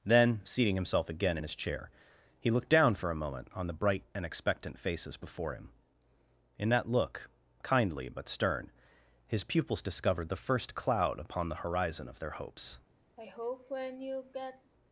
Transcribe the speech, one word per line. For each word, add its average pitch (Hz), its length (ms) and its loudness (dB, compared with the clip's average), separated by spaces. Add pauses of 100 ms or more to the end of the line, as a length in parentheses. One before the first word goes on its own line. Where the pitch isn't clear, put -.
Then, 117 380 8
seating 107 320 2
himself 92 340 2
again 87 280 0
in 76 80 -2
his 76 120 -6
chair, - 360 -6 (480)
he 117 120 2
looked 120 180 0
down 147 260 6
for 87 160 -2
a 80 40 -2
moment 71 380 -6
on 92 140 -4
the 85 60 -4
bright 98 300 0 (120)
and 92 100 -4
expectant - 540 -4
faces 82 380 -4
before 80 360 -6
him. 55 160 -12 (880)
In 104 120 0
that 117 200 2
look, 104 400 -2 (340)
kindly 87 440 2
but 67 220 -10
stern, 78 420 0 (560)
his 107 160 0
pupils - 380 0
discovered 87 480 0
the 95 60 -2
first - 380 -2
cloud 92 460 0
upon 85 300 -4
the 78 140 -6
horizon 85 440 -2
of 62 120 -16
their 76 120 -6
hopes. - 480 -6 (2000)